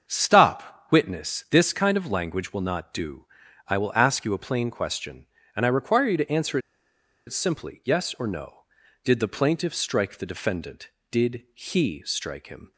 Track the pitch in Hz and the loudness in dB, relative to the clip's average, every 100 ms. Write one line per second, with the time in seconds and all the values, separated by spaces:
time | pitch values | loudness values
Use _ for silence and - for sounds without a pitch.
0 | _ - - 202 135 - - - _ 160 | _ -4 6 8 8 4 -16 -20 _ 4
1 | - 87 78 - - 151 170 - 196 196 | 4 -8 -8 -10 2 4 4 0 0 0
2 | 170 95 85 95 92 101 92 87 - - | -2 -2 -2 -4 -6 -4 -2 -4 -6 -8
3 | 80 71 _ - - _ - 98 101 113 | -8 -8 _ -20 -20 _ -2 -2 0 4
4 | 131 - 113 98 - 123 120 - 80 - | 4 2 -4 -4 -2 -2 -2 -4 -6 -6
5 | - 65 - _ _ - 120 131 - 226 | -10 -14 -20 _ _ -2 2 0 2 2
6 | 269 170 - 156 156 139 - _ _ _ | 2 0 0 -2 0 -4 -6 _ _ _
7 | _ _ - - 190 151 73 69 - 165 | _ _ -12 -4 -2 -2 -8 -8 -2 0
8 | - - 117 85 67 - _ _ _ _ | -2 -6 -4 -4 -8 -16 _ _ _ _
9 | - 120 110 - 143 165 170 - - 120 | 0 2 2 0 0 0 -4 -6 -2 -2
10 | 98 - 90 87 - 90 76 - - _ | -2 -6 -10 -4 -2 -4 -8 -16 -20 _
11 | _ 117 120 120 _ _ - 185 131 73 | _ 0 0 -4 _ _ -4 0 0 -4
12 | - - - 69 - 65 - | -8 -8 -8 -12 -14 -18 -18